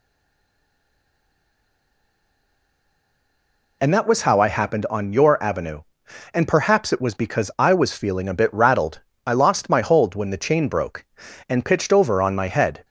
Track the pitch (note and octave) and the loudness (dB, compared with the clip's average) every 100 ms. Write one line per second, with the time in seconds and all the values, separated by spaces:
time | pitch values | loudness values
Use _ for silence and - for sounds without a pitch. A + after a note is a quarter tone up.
0 | _ _ _ _ _ _ _ _ _ _ | _ _ _ _ _ _ _ _ _ _
1 | _ _ _ _ _ _ _ _ _ _ | _ _ _ _ _ _ _ _ _ _
2 | _ _ _ _ _ _ _ _ _ _ | _ _ _ _ _ _ _ _ _ _
3 | _ _ _ _ _ _ _ _ C#3 G3 | _ _ _ _ _ _ _ _ 0 0
4 | G#3+ A3 C#3 G#2 G#2 - G#2 A2 G2+ G#2+ | 0 0 4 4 4 0 -4 -4 -4 -4
5 | G2+ G#2+ D3+ D3 G#2+ F#2 D#2+ D2+ _ _ | -2 2 4 4 -2 -4 -8 -10 _ _
6 | _ - - E3+ E3 D#3+ - G#3+ - - | _ -20 -6 -2 2 2 2 0 0 -4
7 | B2+ G2+ A2+ - G2+ - C#3+ F#3 B2+ - | -4 -4 -4 -4 -4 0 2 2 0 -2
8 | G#2 F#2 F#2+ F#2+ A2 G2+ A#2+ A#2 D#2 - | -4 -4 -4 -2 -2 4 4 4 -2 -6
9 | _ _ - A#2+ D#3 G3 - C#3+ G#2 D#3+ | _ _ -4 2 2 0 -2 -2 2 2
10 | G#2+ G2+ G2+ G2 - D#3+ C#3 E2+ C2 - | 2 -2 -6 -6 -4 -2 -2 -4 -4 -10
11 | _ _ - - - B2+ - F3+ - G3+ | _ _ -20 -20 -4 -4 0 -2 2 2
12 | D#3 F#2+ F#2+ G2 F#2+ D3 G2+ D2 _ | 2 0 0 -2 -4 0 -2 -2 _